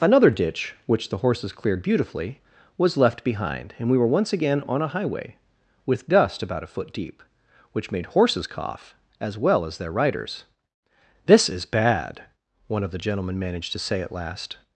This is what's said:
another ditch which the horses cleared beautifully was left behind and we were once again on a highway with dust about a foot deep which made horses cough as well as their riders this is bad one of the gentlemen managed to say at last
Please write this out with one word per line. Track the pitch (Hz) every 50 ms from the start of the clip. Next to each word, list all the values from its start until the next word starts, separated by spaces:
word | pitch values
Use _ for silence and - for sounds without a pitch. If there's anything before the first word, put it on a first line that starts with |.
another | 165 180 247 277 240 156
ditch | 107 95 90 80 78 - - - - _ _
which | - 117 113 - -
the | 110 95
horses | - 127 117 - - 98
cleared | - - - 110 95 90 90
beautifully | 190 226 190 127 - - 76 82 104 135 _ _ _ _ - _ _ _
was | - 175 180 -
left | 139 131 113 - - _
behind | 131 110 101 95 80 67 62 62 - -
and | - 120 117
we | 131 127
were | 120
once | 113 135 185 214 - -
again | 175 156 143 143 143 -
on | - 123 143
a | 160
highway | 147 135 185 208 139 90 - - - - _ _ _ _ _ _ _ _ _ _
with | - 127 - - -
dust | 180 196 143 98 - -
about | 107 92 90 78 82
a |
foot | - - 98 - -
deep | - 113 90 69 _ _ - _ _ _ _ _ _ _ _ _
which | _ 110 - -
made | 107 90 82
horses | - - 180 226 240 - 92 82
cough | - - - - - 55 - - - - _ _ _ _ _
as | 117 107 101
well | 107 120 180 190 107 82
as | 80 -
their | - 90 82
riders | 82 110 143 139 85 64 53 - - - - _ _ _ _ _ _ _ _ _ _ _ _ _ _ _ _
this | - 202 226 - -
is | - 90 -
bad | _ - 110 110 120 110 85 64 - - - - _ _ _ _ _ _ _ _
one | _ 110 107 101
of | 87
the | 90
gentlemen | 90 - 107 104 98 92 92 92
managed | 95 95 90 87 87 85 - -
to | -
say | - - 107 95
at | 87 -
last | - 87 85 80 85 - - - - - _ _ _